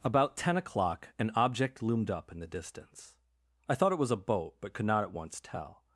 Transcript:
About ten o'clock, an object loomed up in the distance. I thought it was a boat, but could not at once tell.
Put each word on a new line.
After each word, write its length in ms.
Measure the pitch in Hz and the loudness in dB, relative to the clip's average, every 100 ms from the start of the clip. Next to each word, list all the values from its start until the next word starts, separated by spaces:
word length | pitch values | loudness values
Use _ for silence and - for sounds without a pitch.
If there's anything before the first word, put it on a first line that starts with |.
About 320 | 131 135 143 | 2 2 2
ten 220 | - 175 175 | 0 0 0
o'clock, 520 | 180 104 90 - - - | 0 0 0 -2 -10 -4
an 100 | 110 | 0
object 480 | 113 123 120 131 - | 4 2 4 -2 0
loomed 260 | 113 117 104 | 0 0 0
up 220 | 87 - | -2 -6
in 80 | 85 | -12
the 80 | 85 | -8
distance. 720 | 90 80 - - - - _ _ _ _ _ - | -8 -10 -14 -18 -20 -20 _ _ _ _ _ -4
I 60 | |
thought 160 | 139 190 | 2 2
it 80 | 180 | 4
was 100 | 127 | 0
a 60 | 110 | 0
boat, 400 | 98 104 80 _ | 0 -2 -2 _
but 140 | 101 | -12
could 140 | - 107 | -2 2
not 160 | 107 | 2
at 80 | 101 | 0
once 280 | 87 80 - | -6 -10 -14
tell. 440 | - 87 76 90 _ | -10 -10 -10 -16 _